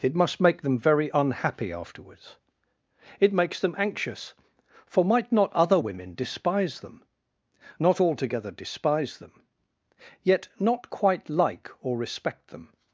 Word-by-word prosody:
"It 130 Hz, -, 0 dB
must 175 Hz, +1 st, +1 dB
make 175 Hz, -2 st, +5 dB
them 135 Hz, -3 st, 0 dB
very 150 Hz, +2 st, +3 dB
unhappy 130 Hz, -7 st, 0 dB
afterwards." 85 Hz, 0 st, -14 dB, 0.8 s
"It 200 Hz, 0 st, +5 dB
makes 175 Hz, -2 st, +1 dB
them 185 Hz, -3 st, -1 dB
anxious; 200 Hz, 0 st, -3 dB, 0.5 s
for 185 Hz, -, +3 dB
might 235 Hz, +4 st, +2 dB
not 205 Hz, -4 st, +4 dB
other 170 Hz, +3 st, +5 dB
women 90 Hz, -, -5 dB
despise 180 Hz, -, -2 dB
them?" -, -, -17 dB, 0.8 s
"Not 180 Hz, +3 st, +3 dB
altogether 125 Hz, -, 0 dB
despise 150 Hz, +2 st, -3 dB
them. -, -, -22 dB, 0.8 s
Yet 185 Hz, 0 st, +2 dB
not 235 Hz, +4 st, 0 dB
quite 190 Hz, -5 st, +1 dB
like 170 Hz, +4 st, 0 dB
or 125 Hz, -3 st, -3 dB
respect 120 Hz, -1 st, -6 dB
them." -, -, -18 dB
170 Hz, 135 wpm, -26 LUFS, 130-190 Hz, 0.8 s, make